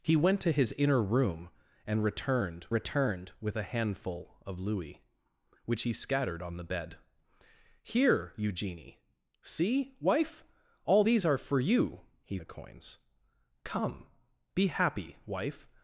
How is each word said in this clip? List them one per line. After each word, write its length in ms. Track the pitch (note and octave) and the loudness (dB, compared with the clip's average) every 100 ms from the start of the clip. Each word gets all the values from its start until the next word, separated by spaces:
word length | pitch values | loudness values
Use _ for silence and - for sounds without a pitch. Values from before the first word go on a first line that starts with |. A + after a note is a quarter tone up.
He 140 | - | 4
went 260 | D#3+ E3+ G3 | 4 4 4
to 100 | F3 | 2
his 220 | D3 A#2 | 2 2
inner 280 | - C#3+ C3+ | 2 4 4
room 500 | G2 B2 A#2 E2 F2 _ _ _ | 4 2 2 -2 -12 _ _ _
and 180 | - G#2+ | -2 0
returned 640 | G#2+ - - B2+ F#2+ E2+ - | 2 0 0 0 0 -6 -2
returned 600 | A2+ - D3 C3 F2+ F#2 - | -2 0 -2 0 -2 -10 -6
with 140 | G#2+ | -4
a 80 | G#2+ | -4
handful 760 | G2+ A#2+ A2+ G2 - F2 F2 - | -4 -2 -2 -2 -6 -8 -10 -16
of 140 | - F#2 | -10 -6
louis, 440 | F#2+ G#2 D2+ - _ _ _ _ _ _ | -2 -2 -4 -12 _ _ _ _ _ _
which 180 | - A#2 | -4 -2
he 100 | A#2+ | -2
scattered 480 | A2+ - C3+ A#2 E2+ | -2 0 0 -2 -4
on 160 | F2 E2+ | -8 -8
the 60 | |
bed. 340 | E2+ F2+ D#2+ - _ _ _ _ - _ _ _ | -6 -6 -6 -14 _ _ _ _ -20 _ _ _
"Here, 500 | - A#3 C4+ A#2+ F2 - | -4 2 4 2 -2 -4
Eugenie! 640 | G#2 F2+ G2 E2+ F2 - _ _ _ _ | -2 -2 -6 -8 -14 -20 _ _ _ _
see, 520 | - - F#3 C4+ C4 _ | -4 0 2 0 -2 _
wife! 420 | D3+ C4 D#4+ - - _ _ _ | 2 2 0 -6 -20 _ _ _
all 180 | - G3+ | 2 4
these 260 | G#3 A#3 E3+ | 6 4 4
are 120 | C3+ | 0
for 220 | - C#3 | 2 0
you," 420 | C#3 A#3+ F#2 F#2 - _ | 2 2 2 -4 -20 _
he 160 | _ F#2+ | _ -8
the 80 | E2 | -8
coins. 520 | - G1+ A1+ - - _ _ _ _ _ _ | -14 -14 -14 -14 -14 _ _ _ _ _ _
"Come, 440 | - G#3+ G#3+ - - _ _ _ _ | -8 -4 -4 -6 -16 _ _ _ _
be 140 | - G3 | 2 2
happy, 480 | - F3 - E2 - - | 2 0 0 -10 -14 -8
wife! 440 | F#2+ A2+ - - _ | -4 -4 -6 -20 _